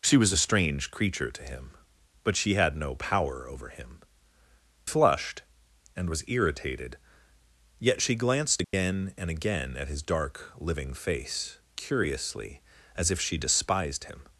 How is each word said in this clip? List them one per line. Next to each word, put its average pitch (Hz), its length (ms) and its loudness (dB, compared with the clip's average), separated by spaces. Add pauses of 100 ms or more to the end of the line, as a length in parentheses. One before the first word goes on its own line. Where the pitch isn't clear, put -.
She - 140 8
was 104 160 8
a 95 40 2
strange 80 540 2
creature 87 400 -2
to - 120 -12
him. 64 280 -10 (520)
But 104 120 2
she 101 180 2
had 85 220 4
no 73 200 -4
power 65 520 0
over 64 220 -10
him. 58 320 -16 (840)
Flushed, - 580 4 (540)
and 90 120 -2
was 80 200 -2
irritated. 71 680 -2 (840)
Yet 117 200 4
she - 140 2
glanced 127 480 2
again 95 560 0
and 87 140 -6
again 78 480 -4
at 69 100 -6
his 73 140 -6
dark, 78 560 -4
living 76 360 -4
face, - 680 -6 (160)
curiously, 71 880 -4 (360)
as 87 120 2
if 90 100 0
she - 180 -2
despised - 680 0
him. - 200 -16 (140)